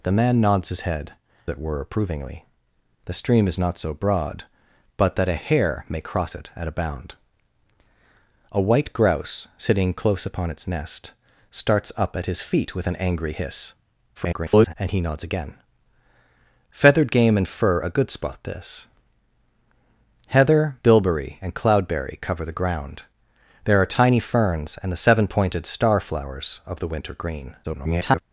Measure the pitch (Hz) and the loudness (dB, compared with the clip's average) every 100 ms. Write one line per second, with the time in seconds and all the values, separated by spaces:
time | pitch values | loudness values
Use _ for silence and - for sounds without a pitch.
0 | 95 101 120 123 104 98 - 90 92 78 | 0 2 2 4 4 2 0 -6 -4 -6
1 | 73 - _ _ - 71 78 71 69 110 | -8 -18 _ _ -10 -8 -6 -6 -4 -4
2 | 98 76 67 - _ _ _ _ _ _ | -4 -6 -8 -14 _ _ _ _ _ _
3 | - 85 - 120 98 82 87 - 82 76 | -8 -6 2 4 4 2 -2 -2 -6 -2
4 | 101 95 76 - - _ _ _ _ - | -2 0 -2 -10 -18 _ _ _ _ 0
5 | 95 - 92 80 - 156 90 65 - 80 | 0 2 -2 -2 0 2 2 -2 -8 -10
6 | - 101 82 78 - - 82 80 80 67 | -4 -4 -4 -8 -16 -10 -8 -4 -6 -6
7 | 85 - _ _ _ _ _ _ _ _ | -14 -20 _ _ _ _ _ _ _ _
8 | _ _ _ _ _ 104 98 123 147 - | _ _ _ _ _ 0 2 2 2 2
9 | 104 76 - - - _ - 98 92 - | 2 2 -2 -8 -8 _ 0 2 2 0
10 | 110 95 - - 87 78 - 85 76 - | -2 -2 -4 -4 -6 -6 -6 -6 -6 -8
11 | - _ _ _ _ - - 104 - - | -10 _ _ _ _ -6 0 0 0 -4
12 | 98 90 90 87 - 170 - 92 87 85 | -4 -2 -4 -4 -2 -2 -2 -4 -4 -2
13 | 92 85 80 76 78 - - _ _ _ | -2 -2 -4 -6 -6 -6 -8 _ _ _
14 | _ - 90 - 82 107 110 - 95 95 | _ -6 -4 -4 2 4 4 0 -4 -2
15 | 85 76 82 95 71 - _ _ _ _ | -4 -6 -6 -6 -8 -14 _ _ _ _
16 | _ _ _ _ _ _ _ - 143 143 | _ _ _ _ _ _ _ 4 6 6
17 | 135 123 117 104 95 - 107 85 87 110 | 2 4 6 4 0 0 2 2 0 -2
18 | 131 - 71 - - 87 - - - _ | -2 -4 -6 -10 -12 -12 -10 -12 -12 _
19 | _ _ _ _ _ _ _ _ _ _ | _ _ _ _ _ _ _ _ _ _
20 | _ _ _ 135 135 156 151 131 117 113 | _ _ _ 4 6 6 4 2 6 6
21 | 92 80 67 - 92 - 113 104 90 78 | 6 -2 -4 -8 -10 -2 2 2 2 -4
22 | 67 - - 82 80 78 90 82 69 - | -6 -8 -6 -6 -6 -4 -2 -2 -8 -14
23 | - _ _ _ _ _ - 101 95 - | -20 _ _ _ _ _ 2 4 4 4
24 | 123 123 - 120 104 80 73 - 95 85 | 4 4 2 0 2 0 -6 -8 -6 2
25 | - 110 101 - 95 87 - - 117 101 | 4 4 4 2 0 -2 -6 0 2 2
26 | - 76 69 67 - - - - 85 78 | 0 -6 -6 -6 -6 -6 -8 -6 -6 -6
27 | - 73 85 78 65 - - 76 73 85 | -8 -8 -6 -6 -10 -12 -10 -6 -2 -2
28 | - 135 _ | 2 0 _